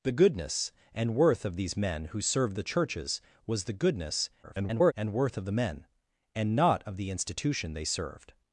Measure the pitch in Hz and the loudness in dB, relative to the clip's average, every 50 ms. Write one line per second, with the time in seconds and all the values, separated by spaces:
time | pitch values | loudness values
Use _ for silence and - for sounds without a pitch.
0 | _ 131 123 120 180 202 143 90 76 67 - - - - _ _ _ _ - 110 | _ -2 6 6 6 6 6 2 -4 -4 -4 -4 -4 -6 _ _ _ _ -4 -2
1 | 117 117 110 123 165 165 120 - - 104 85 90 98 87 - 101 104 95 82 78 | -2 0 4 6 6 6 6 4 0 -4 -2 -2 -2 -2 0 0 0 0 0 -4
2 | 78 78 - 107 101 - - 135 131 107 95 107 92 - - 175 165 - - - | -6 -6 -6 -2 -2 0 2 2 0 0 -2 -4 -6 -2 0 0 0 0 -2 -6
3 | 69 69 - - _ - _ _ _ - 113 104 - - 104 95 160 185 143 95 | -4 -6 -6 -8 _ -20 _ _ _ -4 -4 -2 -2 -6 -4 2 2 2 2 0
4 | 80 76 - - - - _ _ - - - 95 98 98 117 113 175 170 - 110 | -4 -4 -4 -4 -4 -6 _ _ -20 -8 -4 -2 -2 0 2 4 4 2 4 2
5 | 107 107 98 120 139 131 - 113 92 98 98 117 123 98 73 67 - _ _ _ | -4 -2 0 0 0 0 -2 -4 -4 -2 0 0 0 -2 -4 -8 -14 _ _ _
6 | _ _ _ _ _ _ _ 110 107 107 110 123 170 175 113 - - 107 98 92 | _ _ _ _ _ _ _ -2 0 2 2 4 4 4 2 2 -2 -8 -6 -6
7 | 101 95 95 92 - - 87 - - 147 139 - - 82 76 78 78 - - - | -4 -4 -4 -6 -6 -6 -6 -2 -2 -2 -2 -2 -4 -6 -6 -6 -4 -4 -4 -4
8 | 85 67 - - - - _ _ _ _ | -4 -6 -8 -14 -20 -20 _ _ _ _